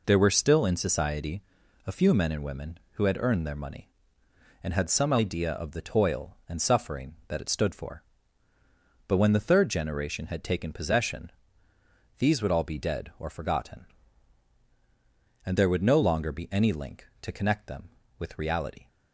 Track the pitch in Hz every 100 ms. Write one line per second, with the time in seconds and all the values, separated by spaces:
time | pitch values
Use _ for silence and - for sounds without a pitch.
0 | - 101 101 - - 156 107 90 - -
1 | 76 76 76 92 _ _ _ _ - -
2 | 190 131 82 78 71 69 76 82 _ -
3 | 101 92 123 101 78 73 69 - - _
4 | _ _ _ _ _ _ 95 87 90 -
5 | 147 127 107 87 82 - 80 78 - 110
6 | 95 65 71 - - 85 - 123 - 71
7 | 65 - - 80 - - 101 - - 85
8 | _ _ _ _ _ _ _ _ _ _
9 | - 95 104 104 - 185 160 85 78 73
10 | 73 - 80 82 - 90 82 - 80 120
11 | - 62 - _ _ _ _ _ _ _
12 | _ _ 135 143 104 85 78 76 85 69
13 | - - 73 - 80 76 - - 62 _
14 | _ _ _ _ _ _ _ _ _ _
15 | _ _ _ _ - 92 95 90 101 151
16 | 104 80 78 76 - 98 113 78 71 -
17 | - _ - - 101 104 - 71 - _
18 | _ _ 82 - 78 82 69 - - _
19 | _